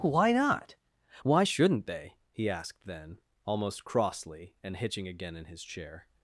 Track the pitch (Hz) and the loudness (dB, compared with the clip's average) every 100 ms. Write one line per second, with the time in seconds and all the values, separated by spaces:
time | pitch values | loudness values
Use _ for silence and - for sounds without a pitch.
0 | 160 151 220 240 285 - - - _ _ | 4 6 6 6 4 2 -2 -20 _ _
1 | _ - 131 156 196 - 180 127 87 82 | _ -2 4 6 4 4 4 4 -2 -10
2 | - _ _ - 107 87 - - 101 82 | -10 _ _ -4 -2 -2 -8 -14 -12 -12
3 | 80 95 _ _ - 104 101 - - 123 | -12 -16 _ _ -4 -2 -2 -6 -2 0
4 | 98 - 87 78 87 _ 98 92 113 - | 0 -2 -14 -14 -16 _ -12 -6 -6 -6
5 | 92 87 90 82 80 82 - - 76 160 | -8 -10 -10 -10 -14 -16 -14 -12 -12 -14
6 | _ _ | _ _